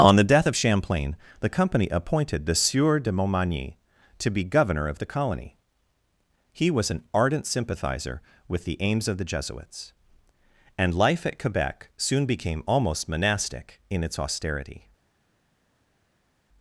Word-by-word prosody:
On 100 Hz, 0 st, +11 dB
the 105 Hz, -, +8 dB
death 150 Hz, +9 st, +6 dB
of 150 Hz, -, +3 dB
Champlain 90 Hz, -, +1 dB, 0.2 s
the 110 Hz, -, +1 dB
Company 180 Hz, -, +2 dB
appointed 85 Hz, -, -1 dB
the 85 Hz, -, 0 dB
Sieur 140 Hz, -, +5 dB
de 115 Hz, -7 st, -2 dB
Montmagny 90 Hz, -7 st, -1 dB, 0.4 s
to -, -, 0 dB
be 100 Hz, -1 st, -1 dB
governor 90 Hz, -, +2 dB
of 75 Hz, -, -6 dB
the -, -, -6 dB
colony. -, -, -4 dB, 1.0 s
He 165 Hz, -, +1 dB
was 110 Hz, -, +1 dB
an 80 Hz, -, -5 dB
ardent 135 Hz, +8 st, +3 dB
sympathizer 115 Hz, -, -4 dB, 0.3 s
with -, -, -4 dB
the -, -, -5 dB
aims 105 Hz, +3 st, 0 dB
of 100 Hz, -, -1 dB
the 100 Hz, -, -5 dB
Jesuits, -, -, -8 dB, 0.8 s
and 90 Hz, -2 st, +2 dB
life 170 Hz, -, +3 dB
at -, -, -3 dB
Quebec -, -, -3 dB
soon 140 Hz, +1 st, +1 dB
became 85 Hz, -10 st, -3 dB
almost 115 Hz, -, +1 dB
monastic 100 Hz, +6 st, -1 dB
in 90 Hz, -4 st, -2 dB
its 80 Hz, -, -5 dB
austerity. 75 Hz, -4 st, -5 dB
100 Hz, 145 wpm, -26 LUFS, 85-130 Hz, 1.0 s, On